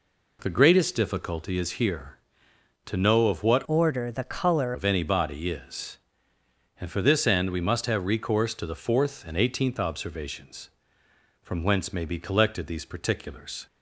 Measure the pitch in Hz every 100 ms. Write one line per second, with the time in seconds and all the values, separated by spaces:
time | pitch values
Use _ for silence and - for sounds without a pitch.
0 | _ _ _ _ 101 87 147 180 156 -
1 | 98 92 - 82 90 90 90 - 113 80
2 | 67 - _ _ _ _ _ _ - 92
3 | 101 113 113 87 110 127 - 156 165 131
4 | 120 120 127 - 180 165 123 123 101 95
5 | 80 92 76 73 87 76 - - - -
6 | _ _ _ _ _ _ _ _ 87 104
7 | 104 151 - 92 95 90 87 113 - 107
8 | 92 110 - 107 113 - 82 80 - 117
9 | 143 - 80 80 123 - 131 113 85 80
10 | 92 80 73 - - - - _ _ _
11 | _ _ _ _ - 87 85 98 - 90
12 | 82 85 - 98 110 - 80 80 - 87
13 | - 101 - 69 - - - _